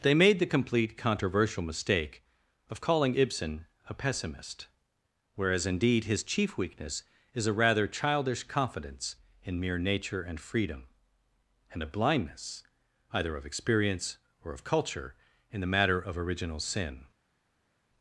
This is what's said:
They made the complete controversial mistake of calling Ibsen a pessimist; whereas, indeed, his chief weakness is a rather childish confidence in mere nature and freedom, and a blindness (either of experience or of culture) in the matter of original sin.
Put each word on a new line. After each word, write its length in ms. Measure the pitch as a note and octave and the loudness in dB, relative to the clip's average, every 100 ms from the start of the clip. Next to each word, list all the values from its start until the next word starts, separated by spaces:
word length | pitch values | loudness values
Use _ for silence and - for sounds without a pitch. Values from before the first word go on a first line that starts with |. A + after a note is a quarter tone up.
They 140 | C#3 | 6
made 240 | D3+ F#3+ G3 | 8 8 6
the 80 | E3+ | 4
complete 500 | D3 B2 A#2+ A2+ - | 2 4 2 2 0
controversial 640 | A#2+ G#2+ F#2+ G2 A2 - | 0 2 2 2 2 0
mistake 600 | E2 D#2+ - F#2 D2+ - _ _ _ _ _ | -4 -4 0 0 0 -12 _ _ _ _ _
of 100 | A2 | -6
calling 320 | - D#3+ C3+ B2+ | 0 2 4 4
Ibsen 480 | B2+ - E2 D#2 - _ - | 2 0 -6 -6 -12 _ -14
a 40 | |
pessimist; 720 | G2+ C3+ - F2 C#2 - - - _ _ _ _ _ _ | -6 -4 -4 -6 -8 -14 -16 -20 _ _ _ _ _ _
whereas, 300 | - F#2+ F#2 | -2 0 2
indeed, 400 | F#2 F2+ A#2+ A#2 | 0 2 4 4
his 180 | G2+ G#2 | 2 -2
chief 340 | - - G3+ - | -2 -2 0 -2
weakness 460 | F2 - D#2 - _ _ _ | -6 -6 -10 -10 _ _ _
is 140 | B2 G#2+ | -4 -2
a 120 | G#2 | 4
rather 260 | A2+ G#2+ | 6 6
childish 600 | G2 - D3 D3 C3 A#2+ | 2 0 0 0 0 -4
confidence 720 | - D3 B2+ F2 D2 C2+ - - _ _ | -4 -2 -2 -4 -10 -10 -12 -12 _ _
in 160 | - F2+ | -6 -2
mere 180 | F#2 F2+ | -2 0
nature 440 | F#2 G2 - F#2+ | 0 0 -2 -6
and 180 | F2 D#2 | -6 -10
freedom, 460 | - A#2+ F#2+ C#2 C2+ _ _ _ _ _ _ _ _ | -4 -2 -2 -6 -14 _ _ _ _ _ _ _ _
and 100 | E2+ | -8
a 40 | D#2 | -6
blindness 760 | G2 A#2+ D#3 D#2 - - - _ _ _ _ _ | 0 2 2 -2 -10 -14 -14 _ _ _ _ _
(either 240 | G2+ E2 | -4 -2
of 100 | D2+ | -4
experience 760 | C#2+ - - A2 G#2 F#2 - - _ _ | -8 -6 0 2 2 -2 -6 -12 _ _
or 120 | - | -12
of 100 | C#2 | -12
culture) 520 | - D#3+ D3 - C2 - _ _ _ | -2 0 0 -8 -10 -16 _ _ _
in 80 | G#2 | -6
the 140 | F#2 | 0
matter 260 | G2 G2 F2+ | 4 4 2
of 180 | F2+ F2 | 0 -4
original 440 | F2 F2 E2+ D#2 | -4 -2 -4 -6
sin. 440 | - G#2+ D#2 C2+ C2+ _ _ _ _ _ _ _ _ _ | -4 -4 -6 -8 -18 _ _ _ _ _ _ _ _ _